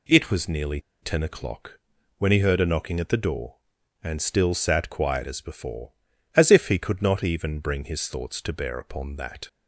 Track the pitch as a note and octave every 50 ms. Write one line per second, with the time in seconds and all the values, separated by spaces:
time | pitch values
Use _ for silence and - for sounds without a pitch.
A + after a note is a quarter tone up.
0 | _ - D#3 D#3 - - A2 E2+ - - D#2+ D2+ D2 C#2+ D2 D2 - _ _ _
1 | _ - - D#2 D#2 D#2 - - - B1 - - _ - - _ _ _ _ _
2 | _ _ _ _ G2 G2 G#2 G2+ G2 G2 F#2 F2+ F2+ E2+ E2 D#2+ - - E2+ E2+
3 | E2+ - - A#2 G#2 F2 C#2+ A#1 A#1 A1+ - _ _ _ _ _ _ _ _ _
4 | - E2+ D#2 D#2+ - - - G2+ F#2 F2 F2+ - - - D#2+ D#2+ - - - -
5 | D#2 C#2 C2+ C2 B1 C2+ C2+ - _ - - - - C2 A1+ A1+ B1 - _ _
6 | _ _ _ _ _ _ _ - E3 - G#3+ F3 - - G#2 F2+ - - G2 F#2
7 | G#2 G2 F#2+ - - F2+ E2 D#2+ - D#2 D2+ D2+ D2 D2+ C#2+ C#2 C#2+ - D#2+ -
8 | - - - C2 B1 B1+ - - _ - D2+ - D2 B1+ B1 B1 - _ - C#2
9 | C2+ C#2 C#2+ C#2 C2 B1 - - - - _ _ _